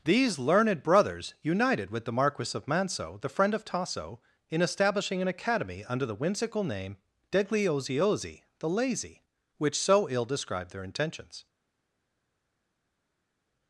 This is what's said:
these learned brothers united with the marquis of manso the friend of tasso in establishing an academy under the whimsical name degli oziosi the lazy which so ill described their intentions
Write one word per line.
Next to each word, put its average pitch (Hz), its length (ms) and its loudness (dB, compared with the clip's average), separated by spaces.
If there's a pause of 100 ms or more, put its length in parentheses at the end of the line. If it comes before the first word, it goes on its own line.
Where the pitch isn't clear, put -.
these 208 360 2
learned 180 420 4
brothers 147 600 2
united 170 480 0
with 110 140 -4
the 123 60 -4
marquis 131 460 0
of 104 100 -8
manso 135 520 -4
the 135 100 -6
friend 196 240 2
of - 100 -4
tasso 110 560 -6 (300)
in 160 140 2
establishing 196 580 0
an 185 60 0
academy 180 580 -2
under 127 220 -2
the 110 80 -4
whimsical 202 480 -2
name 98 340 -4 (320)
degli 202 360 2
oziosi 135 760 0 (180)
the 160 100 -4
lazy 185 540 -4 (340)
which 147 200 0
so 196 320 4
ill 123 160 0
described 98 460 -6
their 95 140 -10
intentions 117 580 -8 (2250)